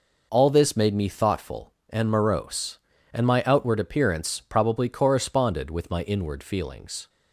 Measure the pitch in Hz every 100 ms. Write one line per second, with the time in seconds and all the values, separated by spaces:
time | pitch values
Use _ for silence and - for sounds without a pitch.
0 | _ _ _ 117 139 147 147 - 107 101
1 | 98 - 107 87 - 57 55 _ _ 110
2 | 110 110 107 92 - - - - _ _
3 | _ 117 123 123 - 139 123 107 95 147
4 | 123 80 - - _ 113 110 113 123 -
5 | 135 131 - 139 120 76 73 82 - 85
6 | 90 101 82 71 - 98 73 60 50 -
7 | - _ _